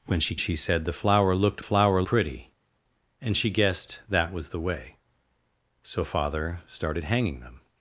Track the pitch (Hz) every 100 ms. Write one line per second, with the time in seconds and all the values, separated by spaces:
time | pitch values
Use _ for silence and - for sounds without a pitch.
0 | - 87 - 85 - 82 - 85 82 80
1 | 101 101 95 92 101 - - 104 101 92
2 | 92 120 82 64 - _ _ _ _ _
3 | _ _ 117 98 113 98 101 90 - -
4 | - 95 82 92 78 87 87 80 69 -
5 | _ _ _ _ _ _ _ _ - -
6 | 80 87 73 78 80 87 - - 78 78
7 | 78 120 107 64 62 - _ _